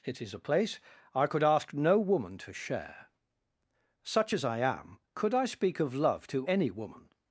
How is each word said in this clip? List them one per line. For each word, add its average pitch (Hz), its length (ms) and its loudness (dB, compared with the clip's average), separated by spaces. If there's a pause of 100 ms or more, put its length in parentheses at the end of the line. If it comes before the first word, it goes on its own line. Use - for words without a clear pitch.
It - 180 -6
is 104 120 -8
a 101 60 -10
place 180 400 0 (340)
I 139 140 2
could 151 160 0
ask 151 300 2
no 156 260 4
woman 151 400 0
to - 140 -14
share. - 540 -8 (960)
Such - 300 0
as 175 140 0
I 113 140 0
am, 120 400 -2 (160)
could 214 200 0
I 262 100 2
speak - 340 -2
of 143 140 0
love 131 360 0
to 135 180 -2
any 185 240 2
woman?" 101 400 -10 (220)